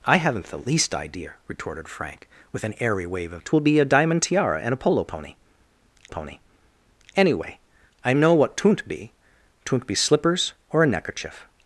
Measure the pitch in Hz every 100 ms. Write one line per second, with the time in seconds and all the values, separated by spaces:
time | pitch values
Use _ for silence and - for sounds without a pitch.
0 | - 165 165 113 - 76 92 156 - 76
1 | 73 90 76 - - 80 - 78 78 -
2 | 76 - - - _ 101 110 104 120 98
3 | 87 92 85 85 - 156 147 151 139 139
4 | 160 165 - 180 139 78 117 127 - 143
5 | 82 80 76 - _ _ _ _ _ _
6 | _ 82 76 73 _ _ _ _ _ _
7 | _ - 190 98 - - _ _ _ _
8 | 127 135 160 170 123 - 202 202 107 -
9 | 107 _ _ _ _ _ - 127 - 101
10 | - 151 165 180 - _ _ 156 156 87
11 | - - 78 - - _